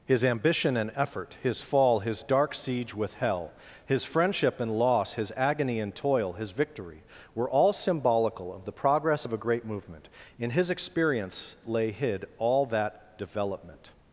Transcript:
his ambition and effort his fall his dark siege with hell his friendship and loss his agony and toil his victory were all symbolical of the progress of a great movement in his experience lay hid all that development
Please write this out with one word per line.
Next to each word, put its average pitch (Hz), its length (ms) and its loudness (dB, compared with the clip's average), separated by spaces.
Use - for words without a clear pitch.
his 123 180 4
ambition 131 540 2
and 110 180 -2
effort 139 460 -4
his 120 200 -2
fall 127 380 4
his 104 240 -4
dark 143 300 2
siege 123 400 -6
with 104 220 -4
hell 92 380 -2
his 131 180 0
friendship 165 560 2
and 113 180 -2
loss 117 360 2
his 107 240 -4
agony 131 420 0
and 104 160 -4
toil 120 380 0
his 104 180 -6
victory 92 520 -6
were 117 140 0
all 165 220 6
symbolical 117 800 0
of 95 120 -14
the 104 60 -6
progress 147 560 0
of 120 80 -6
a 110 40 -2
great 117 280 -2
movement 95 440 -10
in 117 120 -2
his 175 200 0
experience 143 840 -2
lay 113 240 0
hid 98 360 -4
all 131 280 2
that 107 520 -4
development 95 720 -6